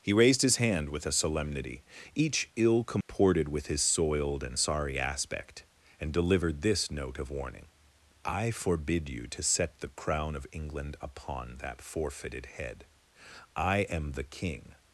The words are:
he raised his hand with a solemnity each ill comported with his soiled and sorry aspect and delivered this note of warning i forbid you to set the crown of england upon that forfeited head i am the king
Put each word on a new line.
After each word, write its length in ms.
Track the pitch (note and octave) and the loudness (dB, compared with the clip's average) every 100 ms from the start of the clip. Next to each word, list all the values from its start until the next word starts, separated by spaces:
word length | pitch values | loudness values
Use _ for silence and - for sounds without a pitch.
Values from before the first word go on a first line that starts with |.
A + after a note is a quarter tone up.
he 120 | - | 4
raised 280 | G#2 A#2+ C3 | 8 8 8
his 140 | C3 | 4
hand 340 | - A#2 F2 D2 | 4 2 2 -2
with 160 | D2 | -4
a 60 | - | 0
solemnity 720 | - E2 D#2 D2 C#2+ B1 B1 _ - - | 0 2 0 -2 -4 -6 -10 _ -20 -8
each 360 | - D#3 - - | -2 0 0 -4
ill 280 | - A2+ A#2 | 2 4 4
comported 640 | A#2 G#2 - - F#2+ E2+ D2 | 2 -2 -4 6 6 6 2
with 200 | D2 - | -2 -2
his 160 | D2 | 0
soiled 600 | - - D#2 D2 C#2+ C#2 | 2 2 2 2 0 -4
and 160 | B1+ B1+ | -4 -2
sorry 400 | - D2+ D2 C2+ | 0 0 -2 -2
aspect 680 | C2 C#2 - - - - - _ - - | -4 -4 -6 -8 -10 -20 -20 _ -20 -8
and 140 | D2+ | -2
delivered 480 | D2 F2 F#2+ E2 D2 | 0 4 4 4 0
this 280 | G#2 G2+ - | 0 2 -2
note 300 | D2 C2 C2 | -6 -6 -8
of 100 | C2+ | -6
warning 360 | C#2 C2 - - _ _ _ _ _ | -6 -8 -12 -20 _ _ _ _ _
i 260 | - G2 A#2 | -4 -2 -2
forbid 600 | A2+ G2 E2+ D2+ E2+ C#2+ | -2 0 0 2 0 0
you 180 | B1 A#1 | -10 -10
to 160 | - | -4
set 360 | D2+ - E2+ _ | 0 0 0 _
the 120 | C#2 | -10
crown 440 | - - D2+ D#2 D#2 | -6 -2 0 -2 -6
of 120 | C2+ | -8
england 420 | - D#2 D2 C#2+ - | -8 -8 -6 -8 -10
upon 540 | C2+ - - C2 A#1+ C2 | -12 -12 -8 -8 -10 -10
that 260 | C#2 A#1+ | -10 -10
forfeited 640 | - D#2+ D2 - - C2+ C2+ | -8 -4 -4 -6 -10 -10 -12
head 400 | - B1+ A1 - _ _ _ - - - - | -10 -10 -10 -18 _ _ _ -20 -20 -10 -2
i 220 | F2+ G2+ G2+ | 2 2 2
am 240 | E2 D2 | -2 -4
the 100 | C2 | -6
king 520 | C2 - F#2 B1+ - - _ | -8 -6 -6 -6 -12 -20 _